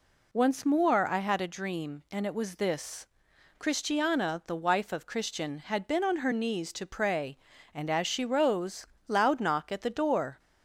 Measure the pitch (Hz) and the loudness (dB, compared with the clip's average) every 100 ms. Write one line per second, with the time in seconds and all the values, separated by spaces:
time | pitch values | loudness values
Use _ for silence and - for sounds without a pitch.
0 | _ _ _ 220 262 262 285 294 339 220 | _ _ _ 2 2 4 2 4 6 4
1 | 190 190 196 196 180 185 190 175 151 147 | 4 0 0 0 -2 -4 -4 -4 -6 -10
2 | _ 202 202 180 208 180 196 151 - - | _ -4 -4 -4 -6 0 0 0 -6 -14
3 | - _ _ _ _ _ - 294 - 302 | -18 _ _ _ _ _ -2 -2 0 0
4 | 311 311 175 165 - 165 170 185 202 165 | 2 2 0 -2 -4 -2 2 2 2 -8
5 | - 226 214 - 151 147 - 208 190 320 | -4 -6 -4 -6 -6 -6 -4 -4 0 0
6 | 381 339 262 226 226 202 165 - 185 - | 2 0 0 0 -2 -2 -6 -8 -12 -2
7 | 208 170 139 143 _ - - 151 151 156 | 0 0 -4 -10 _ -20 -14 -8 0 0
8 | 175 - 247 269 302 190 180 - - _ | 0 -2 0 2 4 2 -2 -8 -18 _
9 | - 202 226 285 190 151 - 196 240 226 | 0 4 4 4 2 0 -2 -4 -4 0
10 | 302 226 135 135 _ _ | 2 2 0 -8 _ _